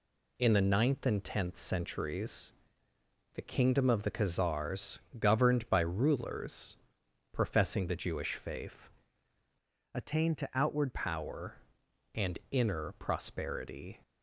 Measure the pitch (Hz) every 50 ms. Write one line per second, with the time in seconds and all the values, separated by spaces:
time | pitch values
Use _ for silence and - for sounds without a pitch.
0 | _ _ _ _ _ _ _ _ 123 117 107 101 98 98 98 101 113 131 139 -
1 | - 127 107 98 - - - 107 92 90 - - - - - 87 85 - - -
2 | 85 76 78 92 107 113 - - - - _ _ _ _ _ _ _ _ _ _
3 | _ _ _ _ _ _ _ - - - - - 123 127 127 135 131 127 117 104
4 | 101 104 - - 110 90 87 98 92 85 78 76 76 78 92 95 - - - -
5 | - _ - 113 - 104 110 110 127 123 127 123 - - - 90 85 85 90 101
6 | 127 156 151 - - - - - - - - - - - - _ _ _ _ _
7 | _ _ _ _ _ _ - - 107 - - 110 95 - - 101 92 87 90 85
8 | - 87 80 73 76 - - - - 82 76 64 64 - - - - - - _
9 | _ _ _ _ _ _ _ _ _ _ _ _ _ _ _ _ _ _ - 127
10 | - - - 156 160 165 156 - 143 - - 131 139 147 - 151 147 131 - -
11 | - 92 82 82 76 76 - 82 87 98 - - - _ _ _ _ _ _ _
12 | _ _ - 113 101 90 87 - - _ - 131 120 107 87 78 78 87 - _
13 | - - 87 - - - - - 80 71 71 67 65 64 - 69 85 90 - -
14 | _ _ _ _